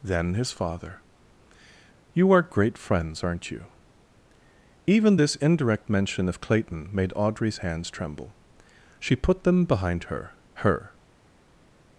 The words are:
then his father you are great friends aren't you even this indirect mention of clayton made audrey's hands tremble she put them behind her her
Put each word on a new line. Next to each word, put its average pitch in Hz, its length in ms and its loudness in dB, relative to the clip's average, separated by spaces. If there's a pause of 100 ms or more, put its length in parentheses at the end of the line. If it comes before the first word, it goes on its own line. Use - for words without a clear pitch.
then 87 300 -2
his 113 180 -4
father 87 520 -8 (1080)
you 185 180 4
are 185 100 6
great 110 360 0
friends 80 460 -2
aren't 87 280 -4
you - 160 -12 (1200)
even 214 300 4
this 147 200 2
indirect 143 540 2
mention 98 380 0
of 90 120 -6
clayton 92 520 -2
made 95 220 0
audrey's 107 440 -2
hands 85 320 -6
tremble 76 420 -10 (680)
she - 160 0
put - 280 0
them 180 220 4
behind 98 400 -2
her - 280 -10 (220)
her - 380 0 (1040)